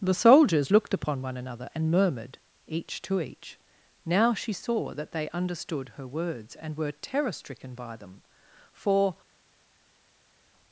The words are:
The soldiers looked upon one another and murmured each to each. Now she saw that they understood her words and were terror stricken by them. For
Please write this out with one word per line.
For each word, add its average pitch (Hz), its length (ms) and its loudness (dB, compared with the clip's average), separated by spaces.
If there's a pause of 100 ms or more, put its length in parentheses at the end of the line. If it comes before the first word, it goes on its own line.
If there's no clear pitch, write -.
The 185 120 2
soldiers 226 560 8
looked 208 240 4
upon 139 260 -4
one 127 160 -6
another 123 380 -8
and 160 160 0
murmured 156 480 0 (260)
each - 380 -8
to 190 180 -2
each. - 380 -12 (440)
Now 208 300 4
she 208 200 -4
saw 165 420 -4
that 147 160 -8
they 156 180 -4
understood 170 600 -4
her 131 180 -12
words 135 480 -8
and 156 200 -8
were 147 160 -2
terror 269 400 -4
stricken - 440 -12
by 117 200 -10
them. 98 280 -16 (480)
For 196 440 0 (1600)